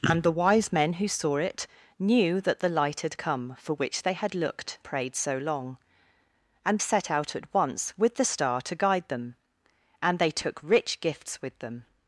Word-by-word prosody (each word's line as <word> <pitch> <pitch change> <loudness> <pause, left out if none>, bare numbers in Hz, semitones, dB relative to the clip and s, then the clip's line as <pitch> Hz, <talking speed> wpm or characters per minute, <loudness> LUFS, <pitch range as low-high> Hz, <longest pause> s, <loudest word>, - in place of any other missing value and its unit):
And 165 0 +4
the 170 - +5
wise 195 +6 +4
men 155 +2 +3
who 200 +4 -1
saw 155 -7 0
it 180 +6 -2 0.3
knew 195 -3 +4
that - - 0
the 180 - +2
light 150 -3 0
had 160 -2 -5
come 130 -5 -3
for 155 - -3
which 140 -3 -2
they 185 - +1
had 205 +2 -3
looked 175 -4 -4
prayed 130 -2 -4
so 140 -2 0
long, 135 -3 -4 0.9
and 205 +2 +2
set 200 -5 +1
out 150 0 -1
at - - -9
once 195 -1 0
with 230 +3 +3
the 265 - +2
star 130 - +1
to 180 - -6
guide 190 -1 +2
them, 120 0 -6 0.7
and 175 +1 +3
they 170 -3 +3
took 160 - -4
rich 220 +10 +3
gifts 165 -4 -4
with 130 - -10
them. 120 0 -11
165 Hz, 195 wpm, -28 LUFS, 145-190 Hz, 0.9 s, the